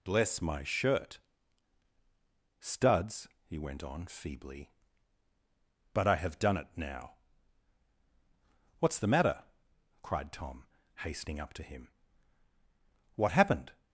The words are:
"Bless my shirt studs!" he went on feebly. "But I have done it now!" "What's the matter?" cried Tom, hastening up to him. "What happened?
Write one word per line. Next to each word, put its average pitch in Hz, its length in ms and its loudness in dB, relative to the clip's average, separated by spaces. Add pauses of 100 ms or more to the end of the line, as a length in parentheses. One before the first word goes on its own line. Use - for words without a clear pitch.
"Bless 104 380 2
my 78 220 -2
shirt - 560 -2 (1400)
studs!" 110 680 2 (180)
he 80 140 -8
went 71 240 -8
on 78 240 -8
feebly. 69 640 -12 (1200)
"But 101 160 2
I 95 80 6
have 80 240 -4
done 104 160 6
it 76 200 -6
now!" 69 400 -8 (1600)
"What's - 200 2
the 104 140 4
matter?" 151 300 2 (580)
cried 73 300 -4
Tom, 67 340 -12 (340)
hastening 78 380 -8
up 73 160 -10
to - 160 -12
him. 64 200 -16 (1300)
"What 104 160 2
happened? 143 420 4 (200)